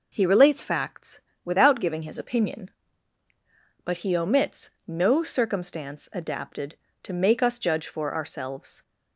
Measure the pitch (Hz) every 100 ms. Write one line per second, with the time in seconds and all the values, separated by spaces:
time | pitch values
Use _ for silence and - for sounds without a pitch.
0 | _ - 180 202 285 285 - 160 135 -
1 | - - _ _ - 180 262 247 185 165
2 | 156 - - 240 202 - - _ _ _
3 | _ _ _ _ _ _ _ _ - 180
4 | 196 175 170 269 - - - _ - 165
5 | 185 294 311 - 226 190 175 165 139 147
6 | - 185 160 139 143 - 147 - _ _
7 | - 180 190 233 247 - 175 160 - -
8 | 151 156 147 - 131 139 - - _ _
9 | _